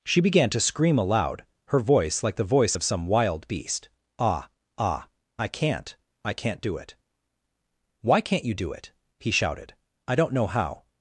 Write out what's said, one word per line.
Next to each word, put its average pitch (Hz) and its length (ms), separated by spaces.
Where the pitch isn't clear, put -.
She - 180
began 170 300
to 117 80
scream 156 380
aloud, 98 480
her 139 120
voice 107 440
like 107 120
the 117 80
voice 110 320
of 82 80
some 85 240
wild 98 420
beast: - 400
"Ah! 95 300
Ah! 90 320
I 117 100
can't! - 480
I 107 80
can't 101 280
do 92 160
it!" - 180
"Why 139 200
can't 185 240
you 113 100
do 90 200
it?" - 180
he 113 120
shouted. - 420
"I 127 80
don't 156 180
know 120 140
how!" 92 360